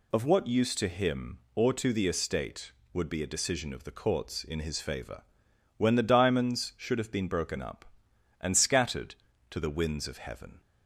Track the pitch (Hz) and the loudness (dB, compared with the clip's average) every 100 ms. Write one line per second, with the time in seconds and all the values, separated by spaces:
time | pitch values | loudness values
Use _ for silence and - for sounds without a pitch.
0 | _ 113 131 190 - 123 123 - 95 87 | _ -2 4 2 4 2 2 0 -4 0
1 | 90 67 62 - _ - 120 127 131 110 | 0 0 -8 -14 _ 2 2 2 0 2
2 | 90 80 - 85 62 - - _ _ 90 | 0 0 -2 -2 -2 -10 -18 _ _ -4
3 | 78 82 71 78 - 82 78 65 - - | -2 -2 -4 -4 -4 -4 -6 -8 -12 -4
4 | 113 80 - - - 80 78 76 - 69 | 0 0 -2 -10 -6 -6 -6 -6 -6 -6
5 | 57 50 _ _ _ _ _ _ 110 120 | -8 -16 _ _ _ _ _ _ 4 4
6 | 110 123 127 127 123 120 - _ - 117 | 6 6 6 4 0 -4 -8 _ -4 -2
7 | 110 104 92 87 80 73 60 - - - | -2 -2 0 -2 -2 -6 -8 -10 -18 -20
8 | _ _ _ _ 92 92 - 135 120 - | _ _ _ _ 0 2 4 4 2 -4
9 | 58 - _ _ _ 90 78 73 80 76 | -8 -16 _ _ _ -4 -4 0 0 -2
10 | 71 65 - 57 50 - _ _ | -8 -10 -12 -12 -14 -20 _ _